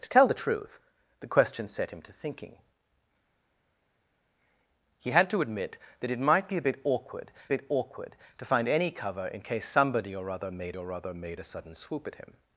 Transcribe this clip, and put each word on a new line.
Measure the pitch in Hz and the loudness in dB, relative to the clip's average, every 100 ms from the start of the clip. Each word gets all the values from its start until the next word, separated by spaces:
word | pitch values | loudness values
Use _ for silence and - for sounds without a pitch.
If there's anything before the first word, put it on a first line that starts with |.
To | - | 6
tell | 247 | 8
the | 254 | 8
truth, | 131 - 85 - - _ _ _ _ | 4 0 -2 -4 -18 _ _ _ _
the | 120 | 4
question | - 120 - 104 | 4 4 0 -8
set | - 92 | -4 -6
him | 85 | -6
to | - | -16
thinking. | - 156 - 98 - _ _ _ _ _ _ _ _ _ _ _ _ _ _ _ _ _ _ _ _ _ _ _ _ | -10 -10 -8 -16 -18 _ _ _ _ _ _ _ _ _ _ _ _ _ _ _ _ _ _ _ _ _ _ _ _
He | 127 | 4
had | 143 180 | 4 4
to | 208 | 2
admit | 127 107 90 - - - | 0 -2 -6 -8 -20 -8
that | 120 | -4
it | 120 | 0
might | 139 175 190 | 4 2 2
be | 185 | -2
a | |
bit | 135 127 | -2 -2
awkward | 147 123 - - - - - | -2 -2 -4 -12 -12 -20 -4
bit | 135 135 | -4 0
awkward | 139 - - - - - - | -2 -2 -10 -14 -16 -20 -16
to | |
find | - 123 117 | 0 0 2
any | 156 175 | 2 0
cover | - 104 95 92 | -2 -6 -4 -8
in | 101 | -8
case | - 113 - | -6 -6 2
somebody | 143 139 120 101 | 4 4 2 -2
or | 98 95 | -6 -6
other | 92 95 | -6 -6
made | 90 90 92 | -6 -6 -6
or | 90 | -6
other | 90 92 | -6 -6
made | 87 85 85 | -8 -8 -8
a | |
sudden | 87 85 80 | -10 -10 -12
swoop | 82 - 151 - | -16 -10 -8 -8
at | - | -12
him. | - - _ | -18 -20 _